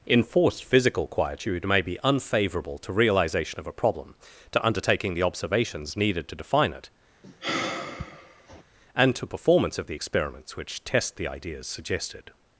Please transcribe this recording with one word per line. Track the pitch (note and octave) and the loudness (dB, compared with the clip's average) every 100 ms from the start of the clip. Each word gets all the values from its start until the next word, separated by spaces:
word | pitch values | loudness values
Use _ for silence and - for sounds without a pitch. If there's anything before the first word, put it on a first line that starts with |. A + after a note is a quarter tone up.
| - | 6
Enforced | A#2+ A2+ F3 E3 - | 4 6 4 4 0
physical | - B2+ B2 - | 4 4 6 0
quietude | D2+ - D2 D2 A2+ F2 G2 | -2 -2 -2 -2 -4 -2 2
may | G2 | 2
be | F2 F2 | 2 -2
unfavorable | C3 C#3 - A2+ G2 F2 D#2 C#2+ | 0 0 0 0 0 -2 -6 -10
to | - | -4
realization | G2 A#2 G2 E2 F2+ D#2 - | 2 4 4 4 0 -2 -8
of | D#2+ | -10
a | |
problem, | - A2+ E2 - - - - - | 0 0 0 -12 -18 -20 -20 -8
to | - | -2
undertaking | A2+ G2+ - G2+ G2+ | 0 0 0 0 0
the | E2+ | 0
observations | F2+ - E2+ G#2 A#2+ D#2+ D2 | 0 -2 -2 0 0 -6 -8
needed | - G#2 E2+ - | -2 0 0 -6
to | |
define | E2 - C#3 A2+ | -14 -2 0 0
it, | C2+ - _ _ _ - - - - G#2 - - - - - - - - - _ _ _ | -4 -18 _ _ _ -20 -10 -6 -4 -4 -6 -10 -10 -12 -14 -20 -20 -20 -20 _ _ _
and | - C3 | 4 4
to | A#2+ | 4
performance | G2+ G2+ - F3 F2 - | -6 0 4 6 4 -2
of | E2 | -6
the | |
experiments | D2+ - F2 D2 C2+ - - | -8 -2 0 -2 -8 -14 -12
which | D2+ - | -10 -10
test | - B2 - - | 0 0 0 -6
the | D2+ | -6
ideas | C#2 E2+ C#2 - | -6 -8 -10 -10
suggested. | - - F2+ - - - _ _ | -10 -4 -4 -4 -12 -20 _ _